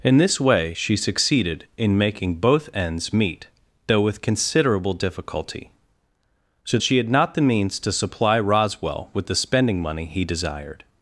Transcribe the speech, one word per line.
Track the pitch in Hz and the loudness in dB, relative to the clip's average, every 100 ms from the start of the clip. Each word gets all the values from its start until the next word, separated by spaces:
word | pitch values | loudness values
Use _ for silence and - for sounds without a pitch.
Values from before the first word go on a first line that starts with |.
In | 127 135 | 6 6
this | 190 - | 4 2
way | 135 101 82 | 4 4 2
she | 82 - | -6 -2
succeeded | 104 - 95 - 143 87 78 - - | 0 0 -2 0 2 0 -4 -10 -2
in | 110 98 | 0 2
making | 104 104 92 | 2 0 -4
both | 82 113 151 - | 0 2 2 0
ends | 104 87 82 - | -6 -4 -4 -2
meet, | 107 101 78 - _ _ _ - | 0 0 -4 -18 _ _ _ 0
though | 107 | 2
with | 107 104 | 2 -2
considerable | - 107 - 156 139 98 95 | -4 -2 0 2 2 0 -2
difficulty, | 87 92 - - 78 - - - _ _ _ _ _ _ _ _ _ | -2 -4 -4 -8 -8 -8 -12 -16 _ _ _ _ _ _ _ _ _
so | - 117 | -2 -2
she | - 127 | 2 0
had | 113 | 2
not | 135 170 | 0 0
the | - | 2
means | 139 110 98 - | 2 2 0 -2
to | 107 | -4
supply | 92 98 - 107 113 | -4 -4 0 2 2
Roswell | 101 104 107 - 80 71 - | 2 2 2 -2 -6 -6 -6
with | 98 - | -6 -2
the | 90 | -4
spending | - 131 127 92 | 0 2 2 0
money | 80 80 | -2 -6
he | 80 90 | -6 -4
desired. | 87 82 82 73 71 - - _ | -2 -2 -4 -6 -12 -16 -20 _